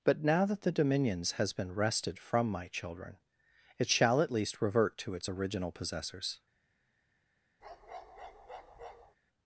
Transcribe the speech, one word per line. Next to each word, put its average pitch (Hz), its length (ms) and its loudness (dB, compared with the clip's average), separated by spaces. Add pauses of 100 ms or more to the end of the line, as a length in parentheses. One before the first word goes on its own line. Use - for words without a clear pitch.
But 147 200 2
now 160 220 4
that 202 160 -2
the 180 100 0
dominions 135 640 2
has 104 200 0
been 92 220 -6
wrested 104 420 0
from 117 320 0
My 90 180 -4
children, 90 500 -10 (600)
it 127 100 2
shall 123 320 6
at 165 120 2
least 107 300 -2
revert 107 380 2
to 104 140 -8
its 90 160 -6
original 95 440 -2
possessors. - 680 -8 (3000)